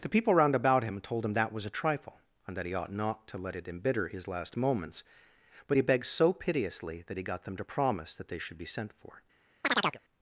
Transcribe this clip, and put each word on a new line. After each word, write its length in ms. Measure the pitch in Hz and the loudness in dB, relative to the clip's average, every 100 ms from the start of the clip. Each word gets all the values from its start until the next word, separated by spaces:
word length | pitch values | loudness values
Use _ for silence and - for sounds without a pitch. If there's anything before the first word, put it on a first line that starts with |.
The 80 | - | 2
people 240 | 214 226 | 2 6
round 220 | 175 147 | 6 6
about 280 | 135 135 131 | 6 6 4
him 160 | 113 98 | 2 -6
told 240 | - 117 | -4 -2
him 100 | 110 | 0
that 200 | 107 113 | 0 0
was 120 | 110 | -2
a 100 | 101 | -6
trifle, 440 | - 160 147 - - _ _ - | -2 -2 -2 -6 -20 _ _ -8
and 100 | 92 | -6
that 80 | |
he 80 | 87 | -2
ought 180 | 92 82 | -4 -4
not 360 | 98 107 - - | -2 -2 -4 -10
to 80 | 98 | -8
let 180 | 92 | -6
it 140 | 90 87 | -8 -8
embitter 400 | 87 117 120 87 | -4 0 0 -2
his 200 | 95 90 | -6 -6
last 280 | 87 85 117 | -6 -6 -2
moments, 480 | 131 120 78 - - - _ _ _ - - | 0 0 -2 -10 -14 -20 _ _ _ -20 2
but 100 | |
he 80 | 139 | 2
begged 240 | 135 127 117 | 4 2 2
so 260 | - 165 | 4 4
piteously 720 | 185 - 156 95 - 82 85 - | 4 -2 0 -2 -4 -8 -10 -8
that 80 | 95 | -6
he 60 | |
got 200 | 92 90 | -4 -6
them 140 | - 95 | -6 -8
to 80 | |
promise 520 | 101 - 135 95 78 | -6 0 0 0 -6
that 140 | - - | -10 -8
they 100 | 87 | -8
should 200 | - 82 | -8 -10
be 80 | 87 | -8
sent 260 | - 107 | -6 -8
for. 300 | - - - _ _ _ _ 285 254 170 - _ _ | -12 -20 -20 _ _ _ _ 0 2 0 -4 _ _